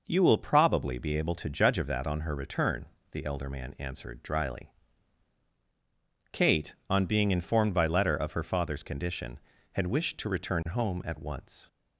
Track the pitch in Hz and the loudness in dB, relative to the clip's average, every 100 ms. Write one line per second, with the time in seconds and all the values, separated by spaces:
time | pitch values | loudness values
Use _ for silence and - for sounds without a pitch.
0 | - 175 170 107 - 147 160 82 69 62 | 0 4 6 6 6 4 6 2 0 -2
1 | 73 76 78 87 87 71 110 110 69 64 | 0 0 0 -2 -4 4 4 4 -2 -2
2 | 76 76 80 73 69 - 135 62 - _ | -2 -2 -2 -4 -4 -2 0 -2 -8 _
3 | _ - 76 71 69 69 64 - 69 67 | _ -6 -4 -4 -4 -6 -8 -8 -8 -8
4 | 58 60 - 78 71 60 - _ _ _ | -12 -12 -2 -2 0 -4 -14 _ _ _
5 | _ _ _ _ _ _ _ _ _ _ | _ _ _ _ _ _ _ _ _ _
6 | _ _ _ - 175 82 - - _ 98 | _ _ _ 0 2 2 0 -16 _ 2
7 | 92 107 104 90 - 113 107 87 80 87 | 4 2 4 2 2 2 4 2 2 2
8 | 98 78 78 85 - 90 82 71 - 73 | 2 0 -2 -4 -2 -2 -2 -4 -6 -4
9 | 87 - 60 60 _ _ _ - 90 131 | -4 -4 -8 -12 _ _ _ -4 -2 -2
10 | 175 - 107 90 - 87 80 107 110 90 | -2 -6 -4 -4 -2 -2 -2 -2 -2 -2
11 | 85 82 76 71 - - - _ _ | -6 -6 -6 -8 -8 -14 -14 _ _